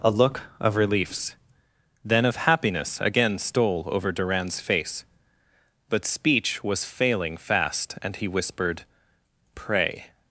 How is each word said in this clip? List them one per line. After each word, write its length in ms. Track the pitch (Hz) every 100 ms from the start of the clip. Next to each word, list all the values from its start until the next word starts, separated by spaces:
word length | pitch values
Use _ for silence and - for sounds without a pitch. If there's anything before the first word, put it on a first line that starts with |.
A 60 | 113
look 300 | 107 131 135 - -
of 160 | 110
reliefs, 600 | 107 104 101 90 - - - _ _ _ _ _ _
then 220 | 107 113
of 100 | 123
happiness 640 | - - 160 107 87 - -
again 360 | 101 113 117 98
stole 500 | - 127 113 87 78
over 240 | 95 95
Durand's 480 | 87 92 92 90 -
face, 460 | - 92 - - - _ _ _ _ _ _ _ _
but 160 | 107
speech 580 | - - 160 127 - -
was 220 | 104 98
failing 520 | - - 127 107 82 85
fast, 600 | - 101 76 - - -
and 140 | 98
he 120 | 95 104
whispered," 560 | 92 - - 90 85 - _ _ _ _ _ _
pray." 580 | - - 104 82 - - _ _